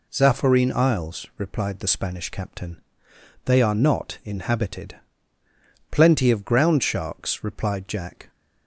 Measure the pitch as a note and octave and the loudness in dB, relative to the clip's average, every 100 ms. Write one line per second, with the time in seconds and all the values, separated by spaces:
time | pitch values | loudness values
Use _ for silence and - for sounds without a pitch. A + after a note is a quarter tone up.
0 | _ - C3+ - C3+ B2+ B2+ B2 C3 G#2 | _ 2 2 4 2 4 2 2 2 0
1 | D#2+ - - - G2 - G2+ F#2+ F#2+ - | -4 -8 -16 -10 -6 -4 -4 -4 -4 -2
2 | F#2 F2+ - - F#2 - F2 E2+ _ _ | -4 -6 -8 -8 -8 -8 -10 -10 _ _
3 | _ - - - - C3 A2 G#2+ D3 G2+ | _ -20 -20 -10 2 2 4 2 2 2
4 | - - G#2+ G2+ - A#2+ G#2+ - F2 - | -4 -12 -8 -6 -2 -2 -2 -6 -14 -16
5 | _ _ _ _ _ _ _ _ _ - | _ _ _ _ _ _ _ _ _ 4
6 | E3 D#3+ B2+ A2 G2+ A#2+ E3 D3+ - F#2+ | 6 6 4 2 2 2 4 2 0 -4
7 | D#2+ - - - G#2+ - G#2+ G2+ F#2+ G2+ | -6 -8 -10 -6 -8 -4 -4 -4 -4 -6
8 | F2 - - _ _ _ | -6 -12 -20 _ _ _